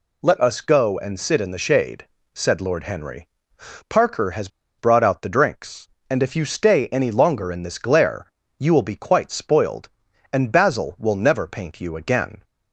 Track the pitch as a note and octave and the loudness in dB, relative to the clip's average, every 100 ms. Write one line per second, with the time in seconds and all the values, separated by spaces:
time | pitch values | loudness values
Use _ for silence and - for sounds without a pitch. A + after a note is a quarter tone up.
0 | _ _ D3 F3 B2 - - D3 A2+ F#2+ | _ _ 0 2 2 0 2 2 2 -2
1 | G2+ G2 - D3+ F#2+ F2+ - C#3 B1+ A1+ | -6 -8 -2 -2 -2 -6 2 2 2 -10
2 | - _ _ - - F#2+ F#2 F2 E2+ F#2 | -20 _ _ -4 -2 0 -2 -4 -6 -8
3 | D2 A#1+ - _ _ _ - - _ A3 | -10 -14 -18 _ _ _ -20 -20 _ 0
4 | A#3 - G2 G2+ G2 _ _ _ A#2 A#2 | 0 0 -4 -4 -10 _ _ _ 4 6
5 | A2 F#2 F#2+ G#2+ C#3 - - - - _ | 4 0 -2 0 0 -2 -18 -20 -20 _
6 | _ C3 B2+ D#3+ D3 - G#3+ F3 A2+ C3+ | _ -2 0 -2 -4 0 2 4 2 -2
7 | B2+ G#2+ D#3+ A#2+ F2+ F2 F2 - A2+ D#3 | 0 2 2 2 -6 -6 -8 -8 0 2
8 | G2 A1 - _ _ _ C#3+ D#3+ G#2 G2+ | 2 -2 -16 _ _ _ 2 2 2 -8
9 | - F3 F#2 - - D3+ F#2 A1 - _ | 0 0 0 -14 0 2 2 -4 -16 _
10 | _ _ _ C3+ B2+ E3 G3 A2+ C#2+ - | _ _ _ -4 2 2 2 0 -8 -4
11 | A2 G2+ A#2+ C3+ D#2+ - E2+ - F2 D#2+ | -2 0 0 0 -4 -8 -12 -10 -10 -8
12 | - B2 - - _ _ _ | -4 -4 -4 -12 _ _ _